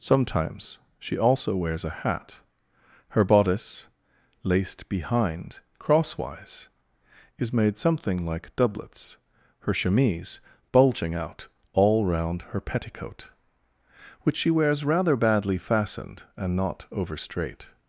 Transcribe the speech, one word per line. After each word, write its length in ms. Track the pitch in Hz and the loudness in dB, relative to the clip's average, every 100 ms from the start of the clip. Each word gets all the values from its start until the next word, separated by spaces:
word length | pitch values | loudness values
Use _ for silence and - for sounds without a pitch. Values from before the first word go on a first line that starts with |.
Sometimes 760 | - 135 123 85 80 - - - _ _ | 2 2 2 0 -2 -6 -12 -12 _ _
she 180 | - | -6
also 400 | - 113 131 - | 0 2 2 0
wears 300 | 95 85 80 | -2 -2 -2
a 60 | 80 - | -6 -4
hat; 380 | 127 87 - - _ _ _ _ _ _ _ | -4 -4 -8 -20 _ _ _ _ _ _ _
her 140 | 113 | 0
bodice, 640 | 98 104 92 95 - - - _ _ _ _ _ | 6 6 6 0 -4 -14 -16 _ _ _ _ _
laced 480 | 95 92 95 - - | 0 2 0 -10 -6
behind, 720 | 95 78 120 98 82 - - _ _ | -6 -2 0 0 -4 -12 -16 _ _
crosswise, 920 | - 151 156 - 62 73 - - - _ _ _ _ - _ - | 2 2 2 -4 -8 -10 -12 -14 -14 _ _ _ _ -20 _ -6
is 160 | 113 | -2
made 240 | 120 107 101 | 2 2 2
something 480 | 165 160 - 90 | 0 0 -2 -2
like 320 | 85 82 - - | -2 -4 -6 0
doublets, 600 | 123 101 82 - - - _ _ _ _ | 2 0 -12 -14 -14 -16 _ _ _ _
her 140 | - | -2
chemise 680 | 95 92 104 131 85 87 - _ _ _ | 0 2 4 4 0 -6 -10 _ _ _
bulging 420 | 127 135 117 82 | 4 6 2 -4
out 340 | 85 78 - - _ _ | -4 -6 -10 -20 _ _
all 320 | - 101 110 98 | 4 4 4 2
round 380 | 85 82 87 - | 0 -2 -4 -6
her 80 | 98 | -8
petticoat, 680 | - 120 - - - - - _ _ _ _ _ _ - - - | -4 -6 -6 -12 -14 -14 -20 _ _ _ _ _ _ -20 -20 -4
which 160 | - - | -4 0
she 120 | 170 | 0
wears 360 | 160 151 143 143 | 2 2 0 0
rather 320 | 165 180 131 | 0 2 2
badly 400 | 113 107 101 92 | 4 4 2 -2
fastened 680 | - 110 104 - - - - - | 0 0 0 -6 -10 -16 -20 -6
and 180 | 92 90 | -2 0
not 300 | 95 - - | -2 -4 -8
over 280 | - 90 78 | -6 -4 -6
straight. 500 | - - 73 - - _ | -6 -6 -6 -8 -20 _